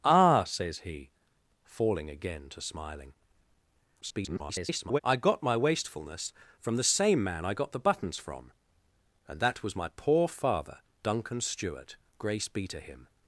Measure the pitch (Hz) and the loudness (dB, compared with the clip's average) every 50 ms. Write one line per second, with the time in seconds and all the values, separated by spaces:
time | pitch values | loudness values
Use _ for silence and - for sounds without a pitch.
0 | - 143 160 185 190 175 151 110 92 - - - 92 85 80 - - 90 80 71 | 6 8 8 10 10 10 8 6 4 0 -4 -4 -4 -4 -4 -8 -10 -10 -10 -10
1 | 69 _ _ _ _ _ _ _ _ _ _ _ _ _ - - 113 110 101 82 | -12 _ _ _ _ _ _ _ _ _ _ _ _ _ -2 0 2 2 2 0
2 | 76 76 73 73 87 90 85 76 71 - - - - - - 82 78 76 76 73 | -4 -8 -10 -8 -8 -8 -8 -8 -12 -16 -14 -12 -12 -10 -10 -10 -10 -10 -10 -12
3 | 67 67 - _ _ _ _ _ _ _ _ _ _ _ _ _ _ _ _ _ | -14 -18 -20 _ _ _ _ _ _ _ _ _ _ _ _ _ _ _ _ _
4 | - - - 107 98 76 82 - 73 73 - 92 87 - 165 - - - 123 147 | -14 -8 -6 -6 -4 -4 -6 -6 -6 -6 -6 -6 -4 -4 -6 -6 -4 -2 -2 0
5 | - 123 131 123 - 190 220 - 151 127 120 113 127 151 160 151 - - - - | 2 2 0 4 4 2 2 4 0 0 2 4 4 2 2 0 -4 -8 -10 -10
6 | 78 73 78 80 - - _ - - - _ _ - 117 113 120 123 - - - | -10 -10 -10 -10 -10 -10 _ -16 -20 -20 _ _ -4 -4 -2 0 2 2 2 4
7 | 196 214 196 139 101 92 87 80 82 92 107 - 143 - - 131 - 202 196 - | 4 4 4 4 2 0 -2 -2 -2 -2 -2 -2 -4 -4 -6 0 2 2 2 2
8 | - 90 76 - - - 71 64 64 62 _ _ _ _ _ _ _ _ _ _ | -4 -6 -6 -8 -10 -10 -10 -12 -12 -18 _ _ _ _ _ _ _ _ _ _
9 | _ _ _ _ _ - 76 76 113 123 120 - - 104 87 95 85 82 _ - | _ _ _ _ _ -14 -4 0 0 0 0 0 -6 -6 -4 -4 -6 -6 _ -2
10 | - 147 151 165 170 156 - - - 135 107 80 71 - - - _ _ _ _ | 2 4 4 4 4 2 -2 -2 0 0 0 0 -2 -6 -16 -20 _ _ _ _
11 | - 110 107 117 110 - 123 120 - - - - 107 90 73 65 67 - - _ | -2 -2 -2 -2 -2 -4 -6 -6 -4 -6 -6 -4 -6 -6 -6 -8 -14 -18 -20 _
12 | _ _ _ _ - 104 107 107 - - _ 107 95 92 - 78 - - 67 64 | _ _ _ _ -4 -4 -2 -4 -4 -4 _ -6 -6 -6 -8 -10 -12 -14 -16 -18
13 | 62 _ _ _ _ | -20 _ _ _ _